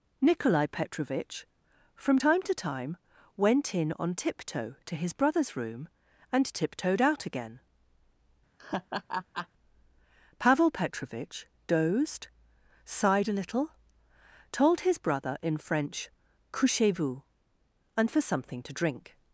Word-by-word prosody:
Nikolai 265 - +4
Petrovich - - -5 0.5
from 275 -1 +3
time 305 +7 +5
to 380 - -1
time 135 - -5 0.4
went 220 +7 +4
in 165 -3 0
on 175 +2 -3
tiptoe 140 - -4
to 175 - -6
his 175 +2 -3
brother's 295 +1 +1
room 120 +5 -7 0.4
and 260 +1 +4
tiptoed 185 - -1
out 290 +3 +4
again; 120 -1 -8 2.8
Pavel 270 +7 +7
Petrovich - - -6 0.2
dozed, 170 - +1 0.6
sighed 200 +1 +4
a 205 -2 0
little, 240 - -2 0.8
told 315 +5 +5
his 365 -2 +2
brother 135 -4 -2
in 160 -2 -1
French 150 -2 -3 0.4
"Couchez 235 -6 +4
vous," 140 -6 -4 0.7
and 225 +1 +3
for 310 - +3
something 130 - -2
to 140 - -12
drink. 150 -2 -3
190 Hz, 110 wpm, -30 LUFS, -, 2.8 s, Pavel